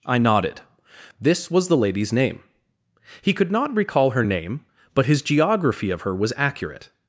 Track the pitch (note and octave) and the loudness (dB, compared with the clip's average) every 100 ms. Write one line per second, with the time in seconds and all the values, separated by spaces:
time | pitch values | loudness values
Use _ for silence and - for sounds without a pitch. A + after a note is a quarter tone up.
0 | - B2 A#2 G#2+ F2+ - - _ _ - | 0 2 4 2 0 -8 -20 _ _ -20
1 | - _ C3 F3 - F3 F3+ D#3 G2+ F#2+ | -20 _ 0 0 0 0 2 2 2 0
2 | G#2 A2+ B2 - _ _ _ _ _ _ | -2 0 -2 -4 _ _ _ _ _ _
3 | _ - - G3 F3 G#3+ D4 G#3+ G3+ C#3+ | _ -6 -4 0 0 0 -2 -2 0 2
4 | C3+ B2 A2 F#2 E2 C3+ _ _ _ - | 2 2 0 -2 -4 -10 _ _ _ -2
5 | B2+ D3 - D3 E3 G#3+ D3+ - G2 F2 | 2 0 2 0 2 2 0 0 -4 -4
6 | G2 F#2+ A2 - C#3 - E2 C2 - _ | -4 -2 -2 -2 -4 -4 -10 -12 -20 _